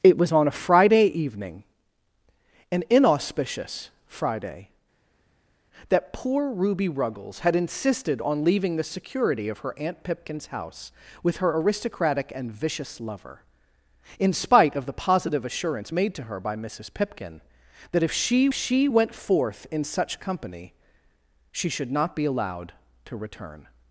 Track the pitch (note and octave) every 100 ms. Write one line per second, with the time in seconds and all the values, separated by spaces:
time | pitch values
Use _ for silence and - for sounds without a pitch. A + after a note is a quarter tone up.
0 | F#3+ E3 E3+ D#3 D3 - - F3 G3+ A3
1 | G#3 E3+ D3 G#2+ F#2+ F2+ _ _ _ _
2 | _ _ _ _ _ _ _ F3+ F3 B3
3 | B3+ C#3+ - - B2+ - E2+ - - _
4 | _ - C#3 A2 F#2+ D2+ F#2+ _ _ _
5 | _ _ _ _ _ _ _ - - F3+
6 | - - B3+ C#4 C#4+ G3+ G3 F#3+ F#3+ C#3
7 | A#2+ G#2 G2+ - F3 E3+ F3 - C4+ C4
8 | - B2 C#3 D3 D#3 G3 F#3 D#3+ D#3 F#3
9 | - C4 A3 A#2 G#2 G#2 C3+ - D3+ F3+
10 | - E3 - D3+ - A#2 E2 - - _
11 | - - F3 - F#3 D#3+ F3 G3+ A#3+ -
12 | D#3+ C#3+ C3+ C3+ B2 G#2 D#3 - C3+ -
13 | A2+ G2+ C2 C#2 _ _ _ _ _ _
14 | - - F#3+ - - A#3+ D#3 C#3+ C3+ -
15 | - F#3 E3 C#3+ A#2+ - F3 B2 G2+ E3+
16 | G3+ E3+ A2+ G2 G#2 G#2+ A2 - G#2 -
17 | G3+ - F#2 D#2+ _ _ _ - - F3
18 | D#3 - - B3 C4+ - - B3+ C#4+ A3
19 | A3+ - - F3 A#2+ G2+ - D#3 D3 -
20 | - - - F#3 G#2 F2 F2 _ _ _
21 | _ _ _ _ _ - E3+ - B2+ D3
22 | D#3+ - D3 B2+ G2 F2 F2 - _ _
23 | - A2 G#2 - F2 D2+ C#2+ _ _